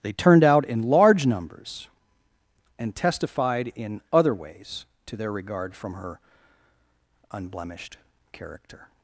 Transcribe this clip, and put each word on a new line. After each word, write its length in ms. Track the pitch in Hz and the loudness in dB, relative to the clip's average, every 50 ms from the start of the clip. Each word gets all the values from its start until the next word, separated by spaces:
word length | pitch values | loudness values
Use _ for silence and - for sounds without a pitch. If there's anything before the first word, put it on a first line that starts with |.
| - | -10
They 100 | 107 104 | -10 -10
turned 300 | - - 180 170 165 156 | 2 6 8 8 8 8
out 220 | 147 143 147 135 | 8 6 4 2
in 180 | - 120 113 113 | 0 -4 -4 0
large 420 | 120 139 170 202 214 214 180 139 | 2 4 6 6 6 6 4 2
numbers, 640 | 127 113 92 85 78 - - - - - - - _ _ _ _ _ _ _ _ _ _ _ _ _ _ _ _ _ _ - | 0 0 -2 -6 -12 -16 -18 -18 -18 -18 -18 -18 _ _ _ _ _ _ _ _ _ _ _ _ _ _ _ _ _ _ -10
and 160 | 120 110 - | -10 -10 -6
testified 760 | - - 175 156 - - 135 - - 131 127 120 120 123 123 - | -2 -2 -2 -2 -2 -8 -6 -4 -2 -2 -2 -2 -4 -6 -8 -10
in 260 | 117 113 107 107 98 _ _ | -10 -10 -10 -10 -12 _ _
other 220 | - 165 165 151 113 | 2 4 4 4 0
ways 520 | 90 78 76 80 - - - - - - _ _ _ _ | -2 -8 -16 -16 -20 -18 -16 -16 -16 -18 _ _ _ _
to 100 | - 120 | -14 -10
their 160 | 104 110 107 | -8 -8 -6
regard 440 | 104 101 92 101 104 92 92 92 95 | -6 -8 -8 -8 -8 -8 -8 -8 -10
from 180 | - - 110 90 | -12 -12 -12 -10
her 260 | 92 92 90 85 - _ _ _ _ _ _ _ _ _ _ _ _ _ _ _ _ _ _ _ _ _ _ | -10 -12 -12 -12 -14 _ _ _ _ _ _ _ _ _ _ _ _ _ _ _ _ _ _ _ _ _ _
unblemished 680 | - 104 92 90 95 90 85 85 87 - - - - _ _ _ _ _ _ _ | -12 -12 -12 -10 -10 -10 -10 -12 -12 -14 -18 -20 -20 _ _ _ _ _ _ _
character. 580 | - - 87 80 78 - _ _ - - - _ _ _ | -20 -18 -16 -16 -16 -20 _ _ -20 -20 -20 _ _ _